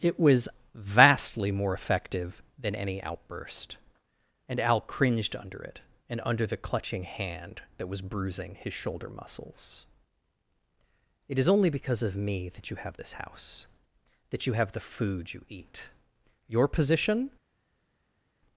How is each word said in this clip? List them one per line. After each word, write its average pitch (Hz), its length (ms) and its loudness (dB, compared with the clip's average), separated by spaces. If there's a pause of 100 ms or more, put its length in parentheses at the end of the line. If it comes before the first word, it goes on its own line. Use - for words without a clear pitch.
It 170 180 2
was 131 300 8 (240)
vastly 107 760 6
more 98 240 0
effective 90 680 -2 (160)
than 113 160 -4
any 98 300 -4
outburst, - 760 -10 (720)
and 127 100 -2
Al 117 220 4
cringed 117 540 0
under 98 260 -10
it - 220 -12 (260)
and 117 160 -4
under 113 220 0
the 104 100 -4
clutching 110 460 -4
hand 90 580 -8 (160)
that 95 100 -6
was 95 140 -6
bruising 95 540 -6
his - 180 -8
shoulder - 360 -6
muscles. - 760 -12 (1400)
"It 131 100 -2
is 131 100 4
only 196 220 6
because 135 320 -2
of 98 140 0
me 98 340 -2
that - 220 -12
you - 60 -6
have - 200 -10
this - 200 -8
house, - 520 -10 (640)
that - 160 -4
you 123 60 0
have 110 180 2
the - 100 -6
food 95 520 -4
you - 160 -14
eat. - 420 -14 (560)
Your 120 220 4
position? 214 640 2 (1300)